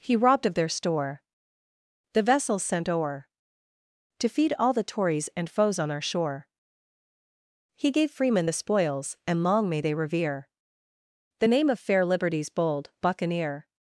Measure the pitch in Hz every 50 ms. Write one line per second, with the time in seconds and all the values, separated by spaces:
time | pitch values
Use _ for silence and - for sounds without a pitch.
0 | - - 247 220 233 247 269 262 - 208 170 180 165 160 - - - 175 160 156
1 | 139 139 143 - _ _ _ _ _ _ _ _ _ _ _ _ _ _ _ _
2 | _ _ - 220 208 226 262 285 - - 214 190 - - - 175 165 - 170 165
3 | 156 147 143 - - _ _ _ _ _ _ _ _ _ _ _ _ _ _ _
4 | _ _ _ _ - 226 - - 302 311 285 - 226 254 254 226 202 - - 220
5 | 196 175 156 151 151 - _ 180 170 165 - - 214 208 190 180 156 151 147 143
6 | - - - 175 165 147 139 139 143 _ _ _ _ _ _ _ _ _ _ _
7 | _ _ _ _ _ _ _ _ _ _ _ _ _ _ _ _ - 285 262 311
8 | 311 294 - - 262 254 233 185 165 165 160 - - - 208 208 175 151 139 139
9 | 139 - - _ _ - 175 170 170 180 202 226 214 185 160 151 147 156 151 156
10 | 160 147 165 170 170 151 143 135 139 _ _ _ _ _ _ _ _ _ _ _
11 | _ _ _ _ _ _ _ _ 220 226 240 277 311 294 240 - - - 196 190
12 | 185 175 185 170 180 175 165 156 151 - _ - 170 160 147 143 143 - _ _
13 | - 180 180 - 175 170 170 170 165 147 143 147 - _ _ _